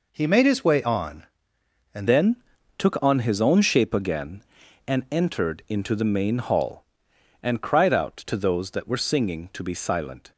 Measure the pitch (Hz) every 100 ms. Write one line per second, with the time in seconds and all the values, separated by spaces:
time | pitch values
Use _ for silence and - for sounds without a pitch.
0 | _ - 151 208 269 269 170 147 120 110
1 | 78 76 - _ _ _ _ _ _ 104
2 | 101 131 196 240 _ _ _ - - -
3 | 139 139 117 101 110 185 202 131 110 107
4 | 95 78 71 98 _ _ - _ - 131
5 | 127 160 175 - 82 80 _ 107 98 107
6 | 110 101 101 120 113 90 65 - _ _
7 | _ _ _ _ 123 117 - 147 185 110
8 | 71 - - 107 95 87 95 98 - 123
9 | - 147 107 82 90 - 90 87 - 87
10 | 71 64 -